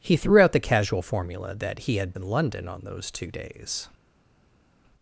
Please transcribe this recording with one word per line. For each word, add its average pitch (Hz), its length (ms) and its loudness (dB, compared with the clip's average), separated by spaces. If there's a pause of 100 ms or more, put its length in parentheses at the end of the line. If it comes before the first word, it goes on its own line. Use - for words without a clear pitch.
He 165 140 4
threw 202 240 8
out 175 100 8
the 143 80 2
casual 104 440 2
formula 92 540 -6
that 107 260 -6
he 117 160 -2
had 95 180 -4
in 95 80 -10
London 101 440 -2
on 92 160 -12
those 95 280 -10
two - 180 -8
days. - 580 -12 (1160)